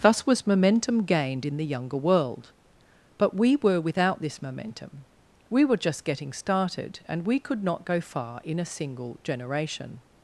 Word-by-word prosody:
Thus 215 Hz, +1 st, +6 dB
was 255 Hz, -5 st, +3 dB
momentum 215 Hz, +4 st, +4 dB
gained 145 Hz, -8 st, 0 dB
in 145 Hz, 0 st, -3 dB
the 155 Hz, -, -2 dB
Younger 130 Hz, -2 st, -5 dB
World. 155 Hz, -, +1 dB, 0.7 s
But 205 Hz, -1 st, +3 dB
we 240 Hz, +7 st, +5 dB
were 205 Hz, -10 st, +3 dB
without 180 Hz, +3 st, +1 dB
this 150 Hz, -4 st, -7 dB
momentum. 130 Hz, +1 st, -11 dB, 0.4 s
We 260 Hz, +6 st, +5 dB
were 250 Hz, -6 st, +4 dB
just 165 Hz, -8 st, -3 dB
getting 145 Hz, -3 st, -4 dB
started, 190 Hz, +3 st, -2 dB
and 170 Hz, +4 st, -5 dB
we 245 Hz, +4 st, +3 dB
could 275 Hz, -6 st, -5 dB
not 175 Hz, -3 st, -2 dB
go 175 Hz, -1 st, 0 dB
far 120 Hz, -7 st, -8 dB
in 160 Hz, +1 st, -5 dB
a 175 Hz, -, -1 dB
single 130 Hz, -7 st, -8 dB
generation. 145 Hz, +2 st, -5 dB
165 Hz, 170 wpm, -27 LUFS, 140-200 Hz, 0.7 s, Thus